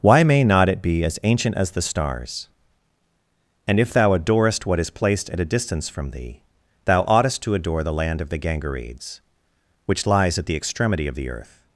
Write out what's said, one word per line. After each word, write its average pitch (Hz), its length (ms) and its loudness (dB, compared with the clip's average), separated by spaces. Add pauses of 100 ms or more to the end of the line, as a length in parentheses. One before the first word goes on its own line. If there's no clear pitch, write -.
Why 131 220 6
may 143 200 4
not 95 240 6
it 95 140 0
be 82 220 0
as 82 200 -2
ancient 117 320 0
as 95 160 -2
the 90 100 -4
stars? 65 680 -6 (1160)
and 101 120 2
if 117 140 0
thou 110 180 4
adorest 110 540 2
what 90 160 0
is 82 80 -4
placed 101 400 -2
at 82 100 -6
a 90 60 0
distance 87 420 -4
from 69 240 -10
thee, 62 300 -14 (420)
thou 92 240 2
oughtest 120 360 2
to 107 100 -2
adore 82 300 -2
the 78 100 -4
land 80 260 -2
of 80 80 -6
the 80 100 -6
Gangarides, 71 840 -8 (640)
which - 200 -2
lies 98 320 2
at 87 80 -6
the 82 120 -2
extremity 87 500 -2
of 64 80 -6
the 65 140 -8
earth." 58 320 -14 (140)